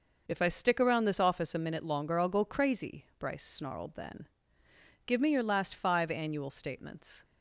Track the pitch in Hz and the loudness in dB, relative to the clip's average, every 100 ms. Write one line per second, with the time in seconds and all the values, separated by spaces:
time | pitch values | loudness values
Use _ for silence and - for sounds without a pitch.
0 | _ _ - 170 175 - - 240 247 240 | _ _ -8 0 0 2 2 4 4 4
1 | 214 190 180 - 165 165 160 160 160 143 | 2 4 4 4 -2 -2 -2 -4 -2 -2
2 | 151 170 180 202 208 - 277 240 151 143 | 0 0 2 2 0 2 2 0 -6 -12
3 | - _ 143 143 - - 143 82 - - | -20 _ -6 -6 -6 -6 -6 -6 -8 -10
4 | 78 - - _ _ _ _ - - _ | -12 -12 -16 _ _ _ _ -20 -20 _
5 | - 240 302 285 220 202 190 - 190 175 | -2 2 4 2 2 0 0 -2 2 2
6 | 165 156 156 151 139 - 147 131 147 - | 2 -2 -2 -4 -4 -6 -6 -8 -12 -14
7 | - - - _ | -14 -14 -16 _